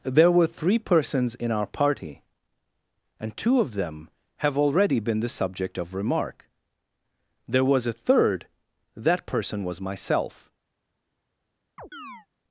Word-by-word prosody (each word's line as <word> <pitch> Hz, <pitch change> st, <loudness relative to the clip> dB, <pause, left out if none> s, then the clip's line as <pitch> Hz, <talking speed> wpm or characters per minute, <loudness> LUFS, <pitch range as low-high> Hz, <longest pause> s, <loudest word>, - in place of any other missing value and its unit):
There 155 Hz, +7 st, +6 dB
were 175 Hz, -1 st, +5 dB
three 170 Hz, +7 st, 0 dB
persons 140 Hz, -, +1 dB
in 120 Hz, -1 st, -3 dB
our 105 Hz, -2 st, -1 dB
party, 140 Hz, -, -2 dB, 1.0 s
and 110 Hz, 0 st, -8 dB
two 250 Hz, +3 st, +3 dB
of 125 Hz, -, -1 dB
them 80 Hz, -5 st, -6 dB, 0.3 s
have 145 Hz, -2 st, 0 dB
already 145 Hz, +3 st, +3 dB
been 110 Hz, 0 st, -2 dB
the 120 Hz, +2 st, -2 dB
subject 95 Hz, -3 st, -3 dB
of 90 Hz, +1 st, -6 dB
remark. 100 Hz, +3 st, -3 dB, 1.0 s
There 130 Hz, +2 st, +2 dB
was 130 Hz, -2 st, +3 dB
a 120 Hz, -, -1 dB
third, 115 Hz, +1 st, +2 dB, 0.5 s
that -, -, 0 dB
person 100 Hz, -2 st, -3 dB
was 90 Hz, +1 st, -5 dB
myself. 95 Hz, 0 st, -3 dB
120 Hz, 125 wpm, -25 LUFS, 100-145 Hz, 1.0 s, There